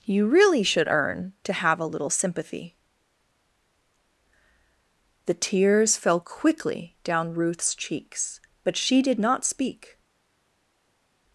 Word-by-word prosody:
You 205 -1 +1
really 345 - +6
should 185 - +2
earn 155 +5 -1
to 200 - -4
have 160 -3 +1
a 165 - -4
little 150 -3 -6
sympathy." 170 -1 -3 2.5
The - - 0
tears 210 +2 +3
fell 175 -3 +1
quickly 185 - -3
down 165 -1 -2
Ruth's 170 0 -1
cheeks, - - -6 0.2
but - - -2
she 260 0 +4
did 260 -3 0
not 235 +5 +1
speak. 465 - -4
195 Hz, 110 wpm, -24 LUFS, 170-255 Hz, 2.5 s, really